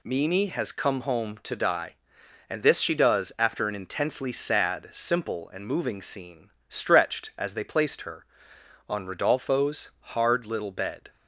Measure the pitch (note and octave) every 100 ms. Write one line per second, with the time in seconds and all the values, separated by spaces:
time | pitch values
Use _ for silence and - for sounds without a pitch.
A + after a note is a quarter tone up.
0 | - C3 D3+ F3+ G3+ - A2 - C#3+ C3+
1 | C3+ A#2+ G#2+ G#2+ - A2 G#2 F2 E2+ _
2 | _ _ - - _ A2 B2 E3+ - D3
3 | C3 G#2 F#2+ - A2+ - A2 G#2 F#2+ -
4 | D3+ - C3 - - G#2+ F2+ F2+ - -
5 | - F3 - F2+ E2+ F#2+ G2+ D#3 C#3 G2
6 | - G2+ F2 E2 - _ _ - - D#3+
7 | F#2+ - - - G2 G2+ G#2 D#3 D3+ -
8 | - E2 _ _ - - - - - G#2
9 | F#2 F2+ G2+ B2+ - C3+ C#3+ D3 - _
10 | - A#2 A#2 A#2+ G#2+ A2 G#2 F#2+ F#2 D#2+
11 | - _